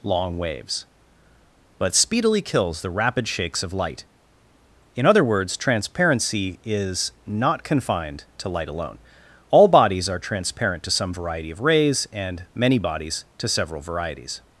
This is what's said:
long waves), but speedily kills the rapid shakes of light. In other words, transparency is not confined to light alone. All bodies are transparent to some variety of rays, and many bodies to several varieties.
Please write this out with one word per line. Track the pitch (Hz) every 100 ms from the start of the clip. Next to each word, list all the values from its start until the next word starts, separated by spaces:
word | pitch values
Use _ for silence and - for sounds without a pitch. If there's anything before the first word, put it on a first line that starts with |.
long | 101 90 92 87
waves), | 87 65 - - - _ _ _ _ _ _ _ _ _
but | 95
speedily | - - 233 220 214
kills | - 135 90 80
the | 95
rapid | 90 117 127 113
shakes | - 85 -
of | 92
light. | 95 85 64 - _ _ _ _ _ _ _ _
In | -
other | 147 214
words, | 131 101 95
transparency | - - 117 - - 180 123 - 107 95 85
is | 113 104 95 92 - _
not | - 104 139 165
confined | - 147 - 92 78 71 - -
to | 101
light | 87 76
alone. | 78 73 50 - - - - _
All | 151 202
bodies | 170 110 92 92
are | 90
transparent | - 104 95 - 110 85
to | -
some | - 95
variety | 87 85 82 80
of | 80
rays, | 143 156 147 131 -
and | 107 95 90 90
many | 113 123 127
bodies | 90 80 78 - - -
to | 117
several | - 82 78
varieties. | 78 85 85 67 60 - _ _